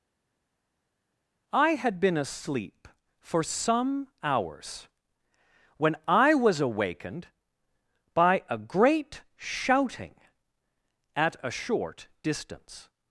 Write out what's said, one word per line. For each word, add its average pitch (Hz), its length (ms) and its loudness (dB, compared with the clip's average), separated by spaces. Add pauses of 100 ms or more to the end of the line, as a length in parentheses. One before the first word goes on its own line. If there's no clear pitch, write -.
(1500)
I 285 180 4
had 226 300 -2
been 185 160 2
asleep - 720 -6 (320)
for 165 220 -2
some 262 640 -2 (140)
hours 107 640 -4 (880)
when 156 180 0 (140)
I 254 260 6
was 214 260 2
awakened 107 680 -2 (840)
by 180 340 4
a 117 100 -4
great 240 640 0 (140)
shouting - 760 -2 (1000)
at 156 280 0
a 123 80 -4
short 104 580 -6 (140)
distance. - 680 -10 (220)